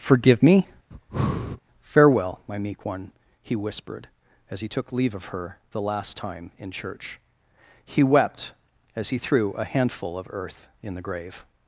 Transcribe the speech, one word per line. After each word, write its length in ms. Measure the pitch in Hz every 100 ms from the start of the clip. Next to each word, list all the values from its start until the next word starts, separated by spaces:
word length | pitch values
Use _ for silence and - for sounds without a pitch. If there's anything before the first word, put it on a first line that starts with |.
"Forgive 400 | - 131 127 120
me... 260 | - 196 - _ _ - _ - - - - - _ _
farewell, 580 | _ 151 147 123 92 - -
my 100 | 104
meek 260 | 101 -
one!" 300 | 110 95 92 _ _ _
he 120 | -
whispered, 540 | 113 104 - - 104 - _ _ _ _
as 120 | 101
he 80 | 110
took 220 | - -
leave 220 | 123 127
of 140 | 101 -
her 320 | 92 87 - _
the 120 | 110
last 340 | 101 104 98 -
time 340 | 101 85 87 _
in 140 | 98
church. 500 | - 98 - - - _ _ _ _ _ _
He 180 | _ -
wept 500 | 135 143 110 - - _ _ _ _ -
as 140 | 104
he 80 | 123
threw 320 | - 131 104
a 140 | 104
handful 520 | 110 139 123 - 87 87
of 120 | 92
earth 400 | 101 92 - _ _
in 140 | 110
the 100 | 90
grave. 400 | 95 90 87 - - _